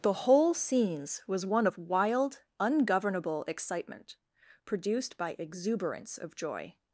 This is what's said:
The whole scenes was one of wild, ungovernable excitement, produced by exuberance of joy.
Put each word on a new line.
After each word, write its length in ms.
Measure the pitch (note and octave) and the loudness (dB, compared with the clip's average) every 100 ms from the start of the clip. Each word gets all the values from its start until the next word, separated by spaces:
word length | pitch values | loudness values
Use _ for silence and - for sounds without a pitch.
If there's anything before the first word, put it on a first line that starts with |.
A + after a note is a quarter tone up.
The 120 | G#3 | 2
whole 420 | F#3+ - C#4 E4 | 2 6 8 8
scenes 640 | E4+ - B3+ G#3+ D#3 C#3+ - - | 2 0 2 2 -2 -8 -10 -4
was 180 | F#3+ | -4
one 220 | F#3+ A3 G#3 | 0 2 2
of 120 | F3+ | 0
wild, 640 | E3+ F#3 G#3 B3 C#4 - _ _ | -2 2 2 2 0 -4 _ _
ungovernable 840 | G#3 D4+ G#3+ F#3+ G3+ F#3+ E3+ D#3 D#3+ | 0 2 4 2 2 -2 -2 -4 -6
excitement, 680 | D#3+ - F3 - - - - _ _ - - | -8 -6 -6 -8 -14 -18 -20 _ _ -20 -20
produced 540 | - G3 G3+ A#3 B3+ - | -6 -4 0 -2 -4 -6
by 180 | E3+ - | -6 -6
exuberance 800 | D#3+ F3 F#3 A3+ E3 G2+ - - | -10 -6 -2 -2 -2 -6 -10 -12
of 180 | D#3+ - | -12 -8
joy. 400 | D#3 G2+ D#2+ _ _ | -6 -6 -10 _ _